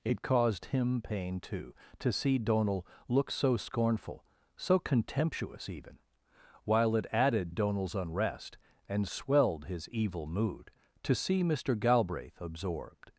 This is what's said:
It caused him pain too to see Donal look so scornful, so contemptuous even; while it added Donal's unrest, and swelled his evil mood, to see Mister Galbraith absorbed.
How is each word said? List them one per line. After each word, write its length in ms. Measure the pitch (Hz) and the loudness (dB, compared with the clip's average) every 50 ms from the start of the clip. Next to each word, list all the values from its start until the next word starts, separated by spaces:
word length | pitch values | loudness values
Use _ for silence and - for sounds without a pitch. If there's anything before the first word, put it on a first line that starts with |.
| _ | _
It 200 | 113 123 - - | -2 -2 -2 0
caused 420 | - 135 123 120 117 104 - - | 2 4 4 4 2 0 -2 -4
him 360 | - - 131 123 123 127 123 | -4 -2 0 0 0 0 -2
pain 380 | 110 - 110 98 90 90 92 92 | -2 -4 -4 -4 -2 -4 -4 -6
too 360 | - - 107 90 69 64 - - - - - _ | -6 -6 -6 -6 -6 -10 -14 -18 -20 -20 -18 _
to 120 | - 135 | -2 -2
see 260 | 110 - - 139 135 | -2 0 0 0 0
Donal 500 | 127 110 113 110 110 110 101 98 95 - - - - - | 2 2 2 2 4 4 2 0 -2 -4 -8 -20 -20 -6
look 220 | - 120 135 139 - | 0 0 0 2 0
so 260 | - - - 131 123 | -2 0 2 2 2
scornful, 720 | 110 - - - 117 117 113 113 107 - - - - _ _ _ _ _ _ _ | 0 -2 -4 -2 0 2 2 2 0 -4 -8 -12 -12 _ _ _ _ _ _ _
so 220 | - - - 180 180 | -14 0 2 2 2
contemptuous 920 | _ - 143 120 107 - - 139 151 165 - - 113 - - - - - | _ 2 2 2 2 2 0 0 0 0 -2 -4 -6 -8 -8 -12 -10 -10
even; 300 | 90 - - - - - _ _ _ _ _ _ _ _ - - - - _ | -10 -10 -10 -14 -20 -20 _ _ _ _ _ _ _ _ -20 -20 -20 -10 _
while 320 | 107 107 113 117 113 110 | 2 4 4 4 4 2
it 100 | 110 101 - | 2 0 0
added 420 | - 110 127 139 120 104 90 85 | 2 2 4 4 4 2 -2 -2
Donal's 460 | 85 107 104 101 101 101 95 90 - | 0 0 0 2 2 0 -2 -2 -2
unrest, 640 | 101 90 82 80 90 - - 64 - - - - - _ _ _ _ _ - | -2 -4 -2 0 0 0 0 -2 -6 -14 -18 -18 -20 _ _ _ _ _ -2
and 180 | 101 104 101 | 0 0 0
swelled 580 | 92 - - - - 135 147 131 104 82 78 73 | -2 -4 -8 -2 4 4 4 6 4 2 -4 -6
his 220 | 76 90 82 - - | -6 -6 -6 -6 -4
evil 360 | - 113 110 101 90 85 78 | -2 0 0 0 0 -4 -4
mood, 440 | 76 80 98 113 101 73 60 - - _ _ _ _ _ _ | -2 0 0 0 0 -2 -6 -14 -20 _ _ _ _ _ _
to 120 | - - 131 | 0 0 0
see 280 | - - - 190 190 | 0 2 0 0 2
Mister 320 | 180 170 156 - - - 123 | 2 0 0 -2 -2 -2 -2
Galbraith 680 | 107 107 120 123 120 107 85 90 67 64 62 _ - | 0 2 4 4 4 4 0 -4 -6 -6 -10 _ -10
absorbed. 680 | 87 82 82 80 98 92 85 73 60 57 - _ - - _ | -8 -8 -8 -4 -4 -4 -4 -4 -6 -10 -16 _ -20 -20 _